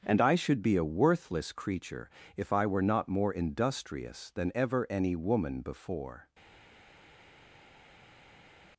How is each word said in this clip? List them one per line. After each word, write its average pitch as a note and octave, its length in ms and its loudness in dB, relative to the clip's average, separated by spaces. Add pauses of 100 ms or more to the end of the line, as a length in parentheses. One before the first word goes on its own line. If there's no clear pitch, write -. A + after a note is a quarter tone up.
"And G#2 180 4
I B2+ 140 6
should C3+ 260 0
be G#2 140 4
a E2+ 100 4
worthless F2+ 640 2
creature D#2+ 580 -6 (260)
if G2 160 -4
I G2+ 140 2
were G2 160 2
not G#2 260 2
more G2 260 0
industrious E2 960 -4
than F2+ 220 -2
ever B2 360 0
any F#2+ 260 0
woman E2 460 0
before!" C#2 680 -10 (2500)